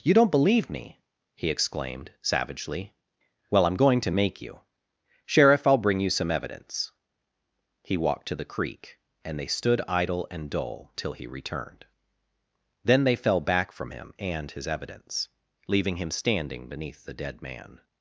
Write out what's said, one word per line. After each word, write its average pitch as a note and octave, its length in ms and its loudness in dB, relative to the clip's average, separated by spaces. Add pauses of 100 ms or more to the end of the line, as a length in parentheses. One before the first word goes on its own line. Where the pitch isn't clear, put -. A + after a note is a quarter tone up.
"You D#3+ 120 4
don't A3 160 6
believe E3+ 360 4
me!" G#2+ 320 -10 (360)
he D#2+ 160 -2
exclaimed, C2+ 600 -4 (120)
savagely. D2 720 -4 (580)
"Well, F#2+ 160 6
I'm F2+ 100 2
going B2+ 240 6
to F2+ 100 0
make G2 320 0
you. - 200 -14 (640)
Sheriff, C#3+ 420 6
I'll C#3 100 6
bring G2+ 220 2
you F#2+ 100 2
some F2 220 -2
evidence." - 600 -6 (920)
He F#2+ 140 -2
walked D#2 320 -2
to D#2+ 60 -4
the D2 160 -10
creek, - 480 -8 (260)
and D#2+ 140 -6
they C#2+ 80 -6
stood A#2+ 400 0
idle F2+ 440 0
and D#2 180 -8
dull B1 460 -6
till D2+ 180 -6
he A#1+ 140 -12
returned. C2 580 -8 (1000)
Then C3 200 4
they B2+ 140 4
fell F#2+ 240 2
back F2+ 300 0
from - 200 -10
him - 280 -14
and E2 320 -6
his C#2+ 160 -10
evidence, - 600 -8 (380)
leaving G2 300 0
him E2+ 140 -6
standing C#2 580 -4
beneath C#2+ 360 -12
the C2+ 80 -14
dead C2+ 280 -10
man. C2 400 -14 (200)